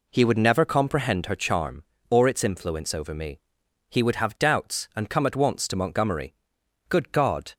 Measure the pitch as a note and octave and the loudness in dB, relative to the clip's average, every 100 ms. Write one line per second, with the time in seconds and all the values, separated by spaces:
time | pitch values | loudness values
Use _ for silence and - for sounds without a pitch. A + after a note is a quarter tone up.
0 | _ - A#2 A2 A2+ A#2 D#3+ C#3 C#3 D3 | _ 2 4 4 4 4 2 2 0 -2
1 | B2 F#2+ - G2 - F#2 D2 C2+ - _ | 0 -2 -2 -6 -2 -2 -2 -8 -20 _
2 | _ A#2+ B2+ - A2 F2+ F2+ D#2+ D#2+ E2+ | _ 4 4 2 -2 -2 -6 -6 -6 -8
3 | D2+ D2+ D#2 C#2+ _ _ _ _ _ C3 | -6 -8 -8 -10 _ _ _ _ _ 0
4 | A#2 - A2 - D3+ C3 - - - - | 0 0 -4 0 2 2 -2 -10 -8 -8
5 | G#2+ D#3+ C#3 C3 C#3 - - F#2 F#2 - | -4 -2 -2 0 0 0 -6 -4 -2 -2
6 | G#2+ D#2+ C2 _ _ _ _ _ _ F3+ | -2 -2 -6 _ _ _ _ _ _ -2
7 | - D3+ C3+ D2+ - | 0 0 0 -2 -6